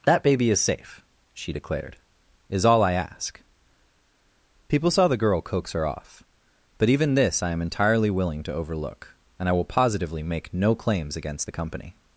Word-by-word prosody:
"That - - +5
baby 135 -4 +4
is 105 -3 +4
safe," 100 - -1 0.3
she - - -8
declared, - - -7 0.5
"is 95 +2 0
all 115 -1 +7
I 90 -3 +3
ask. 90 -4 -5 1.3
People 160 +4 +2
saw 185 0 +5
the 130 - +1
girl 110 -2 +2
coax - - -5
her 80 -1 -1
off, 75 - -9 0.5
but 110 +2 +3
even 140 +1 +3
this 135 -1 +3
I 90 -1 -1
am 85 0 -3
entirely 105 +5 +2
willing 90 -6 -2
to - - -7
overlook, 80 -2 -8 0.2
and 90 - -3
I - - +3
will 90 -1 +2
positively 90 -12 0
make 85 0 -6
no 105 +5 +3
claims 90 -10 -3
against 75 -1 -5
the - - -11
company." 80 -1 -9
95 Hz, 180 wpm, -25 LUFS, 85-115 Hz, 1.3 s, all